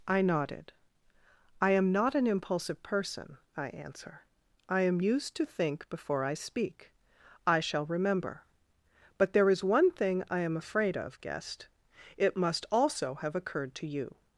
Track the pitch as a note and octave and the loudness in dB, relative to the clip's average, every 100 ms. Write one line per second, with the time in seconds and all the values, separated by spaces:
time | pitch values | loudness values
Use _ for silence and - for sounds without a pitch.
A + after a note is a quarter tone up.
0 | - F#3+ F#3+ D#3+ C#3 - D#3 _ _ _ | 0 2 4 2 0 -8 -14 _ _ _
1 | _ _ _ _ _ - F#3+ G3 F#3+ F#3+ | _ _ _ _ _ 0 4 4 4 4
2 | A#3+ C#4+ A#3+ G3 - F3 - D#3 - G3+ | 2 2 2 0 0 -4 -2 -8 -2 -2
3 | - - - C#3+ _ - C#3 - D3 - | -2 -10 -12 -18 _ -8 -8 -8 -14 -14
4 | - D3+ _ _ _ _ - F#3 F#3 F3+ | -16 -18 _ _ _ _ -2 2 2 2
5 | F#3+ C4 - - D#4 - D#3+ D3 - E3 | 2 0 -4 -6 -6 -2 -2 -2 -10 -12
6 | - C#3 C3+ D3+ - A#3+ A3+ - - _ | -4 -2 -2 -4 -6 -4 -4 -6 -20 _
7 | _ _ - - - E3 - D3 D3+ E3+ | _ _ -20 -4 0 2 2 -2 -2 0
8 | G3 F#3+ - - _ _ _ _ _ _ | 0 0 -2 -12 _ _ _ _ _ _
9 | - _ F#3+ G#3 G3 F#3 F#3+ A#3+ F4+ - | -20 _ 2 4 4 4 2 4 4 4
10 | G3 F#3 - F3+ E3+ D#3+ - G#3+ G#3 C#3+ | 0 0 -2 -2 -2 -4 -2 0 0 -2
11 | G#2 - - D2+ - - - _ _ - | -8 -10 -8 -8 -8 -14 -18 _ _ -20
12 | - - G3 F#3+ F3 E3+ - A3 D4 - | -20 0 0 2 0 -2 0 2 2 0
13 | C3 C#3 D3+ F3 - D#3 C3+ - D#3 C#3+ | -6 -4 -6 -6 -6 -6 -8 -8 -6 -6
14 | B2 - _ | -6 -12 _